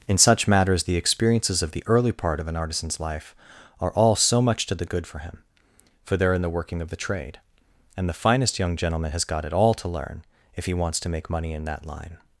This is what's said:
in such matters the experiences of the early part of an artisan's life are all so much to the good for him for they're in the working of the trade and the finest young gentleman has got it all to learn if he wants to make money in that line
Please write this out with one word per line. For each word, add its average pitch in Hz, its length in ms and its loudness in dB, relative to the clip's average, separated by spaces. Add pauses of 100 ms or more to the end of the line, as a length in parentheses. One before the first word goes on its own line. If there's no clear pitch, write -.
in 98 100 2
such - 300 6
matters 95 360 4
the 90 140 0
experiences 110 640 0
of 82 100 -4
the - 160 -8
early 120 240 4
part 80 280 -2
of 80 80 -6
an 82 80 -4
artisan's 80 440 -6
life 78 360 -8 (440)
are 90 120 -2
all 110 240 6
so - 260 4
much 120 260 2
to 95 80 -2
the 87 100 -4
good 87 220 -4
for - 120 -14
him - 200 -14 (640)
for - 140 -2
they're 92 160 4
in 90 80 2
the 87 80 -2
working 85 320 -4
of 82 80 -8
the - 60 -6
trade 80 440 -8 (580)
and 90 120 0
the - 140 -8
finest 120 360 2
young 87 160 0
gentleman 80 360 -2
has 80 160 -4
got 78 200 -4
it 78 80 -6
all 107 220 4
to - 140 -8
learn 78 340 -8 (320)
if - 120 -6
he 90 100 -2
wants 85 260 -2
to - 80 -6
make 82 200 -4
money 80 240 -4
in 78 120 -8
that 78 220 -8
line 80 300 -12 (240)